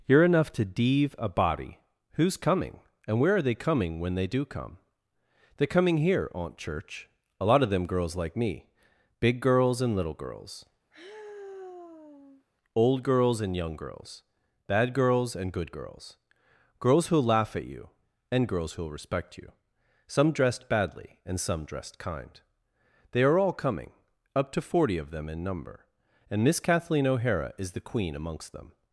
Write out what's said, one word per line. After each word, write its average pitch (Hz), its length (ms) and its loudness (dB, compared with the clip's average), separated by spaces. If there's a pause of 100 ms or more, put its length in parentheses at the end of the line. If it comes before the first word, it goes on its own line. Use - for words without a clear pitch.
"You're 147 180 8
enough 170 280 4
to 113 120 0
deave 131 540 0
a 113 100 -4
body. 78 500 0 (340)
Who's 180 220 2
coming, 151 440 -2 (280)
and 107 120 0
where 175 160 4
are 196 60 2
they 127 140 2
coming 90 440 -2
when 90 160 -2
they 92 100 0
do 131 200 -2
come?" 64 340 -14 (800)
"They're 143 100 0
coming 180 300 2
here, 156 360 0
Aunt 85 240 -8
Church, - 500 -10 (320)
a 95 60 -2
lot 127 160 6
of 123 80 2
them 92 160 2
girls 87 300 -2
like 85 200 -4
me 110 320 -4 (520)
big 123 200 2
girls 127 400 2
and 123 160 0
little 80 200 -2
girls, 55 500 -12 (2000)
old 127 280 2
girls 123 360 2
and 95 160 -2
young 82 220 -4
girls, - 460 -14 (440)
bad 117 260 2
girls 123 440 2
and 92 160 -4
good 82 180 -6
girls; - 460 -14 (640)
girls 143 260 4
who'll 156 160 4
laugh 110 320 2
at 73 100 -6
you, 64 260 -14 (380)
and 123 200 2
girls 85 240 -2
who'll 82 180 -8
respect - 460 -8
you; - 160 -20 (520)
some 151 280 2
dressed 127 340 0
badly, - 580 -2
and 92 140 -4
some 80 240 -4
dressed - 340 -12
kind. 76 440 -10 (720)
They 123 100 4
are 151 160 6
all 190 140 2
coming, 98 400 -4 (420)
up 135 160 0
to 170 100 -2
forty 143 360 2
of 73 140 -6
them 78 180 -8
in 82 160 -6
number, 90 400 -8 (440)
and 104 140 0
Miss 156 160 4
Kathleen 160 480 2
O'Hara 113 500 0
is 95 140 -6
the - 160 -10
queen 87 300 -2
amongst 80 340 -8
them. - 220 -16 (200)